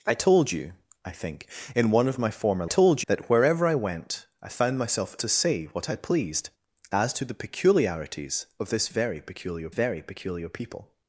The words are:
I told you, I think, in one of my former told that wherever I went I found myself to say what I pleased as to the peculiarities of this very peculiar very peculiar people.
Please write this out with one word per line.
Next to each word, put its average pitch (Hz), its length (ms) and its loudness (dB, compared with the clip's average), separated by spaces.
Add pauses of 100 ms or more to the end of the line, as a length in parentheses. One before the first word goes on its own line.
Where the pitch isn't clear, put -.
I - 80 2
told 180 380 6
you, 82 220 -6 (320)
I 92 60 -8
think, - 360 -8 (280)
in 117 160 4
one 117 160 6
of 123 120 -2
my 110 120 0
former 95 340 0
told 170 420 4
that - 240 -2
wherever 151 360 4
I 165 80 2
went 92 520 -4 (160)
I - 80 -16
found 127 280 0
myself 113 380 -4
to 117 120 -6
say 107 440 0
what - 160 -6
I - 80 -4
pleased 104 540 -2 (420)
as 107 220 0
to - 100 -4
the 127 80 -8
peculiarities 90 1120 0 (140)
of 104 80 -6
this 110 200 -2
very 110 340 -4
peculiar 85 480 -8
very 104 320 -2
peculiar 87 460 -8
people. - 420 -12 (180)